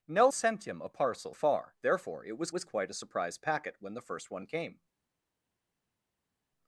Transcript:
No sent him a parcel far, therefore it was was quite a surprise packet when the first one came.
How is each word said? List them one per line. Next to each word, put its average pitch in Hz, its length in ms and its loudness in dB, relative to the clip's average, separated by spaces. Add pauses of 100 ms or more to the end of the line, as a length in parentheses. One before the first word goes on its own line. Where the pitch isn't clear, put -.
No 208 240 6
sent 226 340 0
him 87 160 -6
a - 60 -8
parcel 139 460 0
far, 143 520 2
therefore 117 420 0
it 110 140 -8
was 170 140 -4
was 175 120 -4
quite 95 280 -2
a 101 100 -10
surprise 90 400 -4
packet 147 420 -2
when 98 140 -10
the 120 80 -10
first - 280 -10
one 95 160 -8
came. 151 340 -8 (1900)